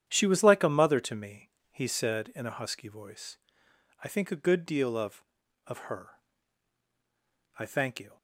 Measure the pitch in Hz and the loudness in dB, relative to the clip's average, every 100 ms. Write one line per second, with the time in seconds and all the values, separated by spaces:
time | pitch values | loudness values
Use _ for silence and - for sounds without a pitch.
0 | _ - 202 185 214 202 170 147 156 135 | _ 0 2 6 8 8 6 4 4 4
1 | - 110 101 101 _ _ _ - 127 - | 0 -10 -12 -16 _ _ _ -8 -6 -2
2 | 120 110 104 160 117 - 113 - 107 107 | -2 -2 -6 -10 -10 -8 -10 -10 -14 -18
3 | 101 - - - _ _ _ _ _ _ | -18 -16 -18 -18 _ _ _ _ _ _
4 | - 214 190 165 180 180 170 147 131 113 | -6 -4 -4 -2 2 2 0 -2 0 0
5 | 104 - _ _ _ _ - 123 - 101 | -4 -8 _ _ _ _ -14 -14 -10 -12
6 | - _ _ _ _ _ _ _ _ _ | -12 _ _ _ _ _ _ _ _ _
7 | _ _ _ _ _ - 110 - 131 - | _ _ _ _ _ -12 -4 -2 -2 -6
8 | - - | -18 -20